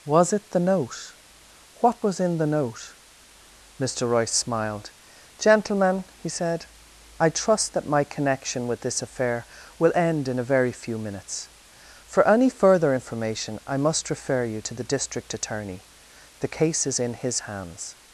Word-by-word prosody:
Was 170 +5 +5
it 210 0 -2
the 185 - +1
note? 190 - -1 0.6
What 235 0 +2
was 200 -4 0
in 175 -2 +1
the 160 -1 +1
note? 150 -6 -3 0.8
Mister 125 -1 -2
Royce 115 -1 +2
smiled. 110 -3 -1 0.4
"Gentlemen," 200 -3 +4
he - - -9
said, 170 0 -3 0.5
"I 165 0 +5
trust 215 +7 +2
that 180 - -2
my 145 0 +3
connection 135 -3 -2
with 120 -1 -4
this 125 -2 -2
affair 120 -2 -3 0.3
will 165 0 +5
end 165 -5 +1
in 125 -1 -2
a 125 - -4
very 130 -2 +3
few 115 0 -8
minutes. 105 -3 -8 0.6
For - - +4
any 235 +6 +7
further 190 - +5
information, 110 -3 -4
I 140 - -3
must 155 +2 +1
refer 135 -4 -1
you 110 -2 -6
to 110 +2 -7
the 125 +1 -7
district 125 -4 -3
attorney 105 -4 -7 0.6
the - - -3
case 155 -2 +1
is 130 -2 +1
in 120 -1 -2
his 120 +1 -3
hands." 95 -5 -10
135 Hz, 160 wpm, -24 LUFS, 115-175 Hz, 0.8 s, any